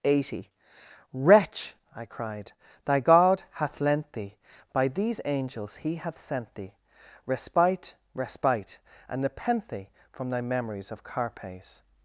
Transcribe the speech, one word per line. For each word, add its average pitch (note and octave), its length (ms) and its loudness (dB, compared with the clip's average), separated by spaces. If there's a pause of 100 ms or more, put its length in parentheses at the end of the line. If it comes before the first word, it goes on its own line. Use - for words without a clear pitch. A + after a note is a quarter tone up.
Eighty C#3 460 0 (640)
"Wretch," E3 640 4 (200)
I A2+ 120 -10
cried, G#2+ 460 -8 (320)
"thy C#3 160 2
God F3 440 6 (100)
hath - 280 -4
lent D3 320 0
thee G2+ 240 -10 (340)
by C3+ 180 2
these G3+ 360 -2
angels C3 520 -4
he D#3+ 180 -4
hath E3 240 -10
sent B2+ 340 -6
thee F#2+ 220 -12 (500)
Respite F3 720 0 (180)
respite B2+ 680 -2 (280)
and C3 140 -4
nepenthe C3+ 680 -4 (240)
from B2+ 200 -6
thy B2 100 -2
memories A#2 500 -6
of G#2+ 120 -12
Carpes! - 800 -8 (200)